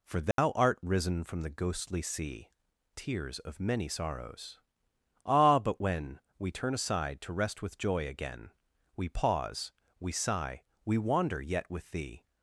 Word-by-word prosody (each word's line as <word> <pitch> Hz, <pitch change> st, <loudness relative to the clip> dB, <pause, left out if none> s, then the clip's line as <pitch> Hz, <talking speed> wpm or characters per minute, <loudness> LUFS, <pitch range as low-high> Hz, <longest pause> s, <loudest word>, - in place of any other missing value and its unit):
For 90 Hz, -, -2 dB
thou 75 Hz, -, +4 dB
art 125 Hz, 0 st, +5 dB
risen 90 Hz, -1 st, +1 dB
from 85 Hz, 0 st, -6 dB
the 80 Hz, -, -4 dB
ghostly 90 Hz, +3 st, -2 dB
sea 75 Hz, -4 st, -5 dB, 0.5 s
Tears 65 Hz, -2 st, -4 dB
of -, -, -12 dB
many 105 Hz, -3 st, 0 dB
sorrows. 70 Hz, -5 st, -6 dB, 0.7 s
Ah! 145 Hz, +1 st, +9 dB
but 105 Hz, -6 st, -1 dB
when 80 Hz, -8 st, -1 dB, 0.2 s
We 95 Hz, -2 st, -3 dB
turn 130 Hz, +9 st, -1 dB
aside 70 Hz, -, -1 dB
to 90 Hz, -, -7 dB
rest 105 Hz, +2 st, -1 dB
with 90 Hz, -6 st, -7 dB
Joy 90 Hz, -7 st, 0 dB
again, -, -, -8 dB, 0.4 s
We 90 Hz, -2 st, -2 dB
pause, -, -, 0 dB, 0.3 s
we 90 Hz, -1 st, -4 dB
sigh, -, -, -1 dB, 0.2 s
we 110 Hz, +1 st, +3 dB
wander 130 Hz, -, +2 dB
yet 90 Hz, +6 st, -2 dB
with 90 Hz, -2 st, -8 dB
thee. 75 Hz, -8 st, -7 dB
90 Hz, 155 wpm, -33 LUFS, 80-105 Hz, 0.7 s, Ah